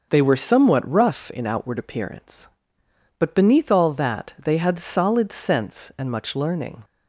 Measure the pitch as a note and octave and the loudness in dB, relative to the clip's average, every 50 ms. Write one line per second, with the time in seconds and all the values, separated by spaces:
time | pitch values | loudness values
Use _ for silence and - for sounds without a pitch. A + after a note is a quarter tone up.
0 | _ _ - D3 C#3 C3+ C3+ C3 - - A#3 C4 C#4+ A#3+ D3+ B2+ - A#2+ C#3 G3 | _ _ 2 4 4 4 2 2 2 2 4 4 6 6 4 2 0 0 2 2
1 | A#3+ A3+ D3 - - - - - A#2+ G#2+ A2 - - B2 A#2+ A2+ - - - A#2 | 2 2 0 -4 -12 -14 -10 -6 -4 -4 -4 -4 -4 -6 -6 -6 -8 -8 -8 -6
2 | G2+ - - - _ - - - - _ _ _ _ _ _ _ _ _ _ _ | -6 -6 -10 -16 _ -20 -20 -20 -20 _ _ _ _ _ _ _ _ _ _ _
3 | _ _ _ _ E3+ D3+ _ F#3+ G3 G#3 B3+ D#4+ D4 - G#3 F#3 E3+ D#3+ C#3+ C3 | _ _ _ _ -4 0 _ 2 4 6 4 4 4 4 2 4 4 2 0 -2
4 | D3 B2 A2 F#2+ - - - - - D3+ D#3 D#3+ F3 F3+ F3+ E3+ - - - F#3 | -2 -2 -4 -6 -10 -14 -18 -8 -2 -2 -2 0 0 -2 -2 -4 -10 -6 -4 -2
5 | F3 G3+ A3+ A#3+ A3+ G3 - - - - E3 B2 G#2+ F#2 - - - - - - | 0 0 0 0 -2 -4 -8 -10 -4 -2 -2 -2 -2 -6 -12 -16 -18 -16 -10 -8
6 | C3+ C3 A#2+ A2 - - - C#3 C#3+ D#3+ F3+ E3+ B2+ - G#2+ A#2+ A2 _ _ _ | -6 -6 -6 -6 -8 -6 -6 -4 -4 -4 -4 -6 -6 -10 -12 -16 -20 _ _ _
7 | _ | _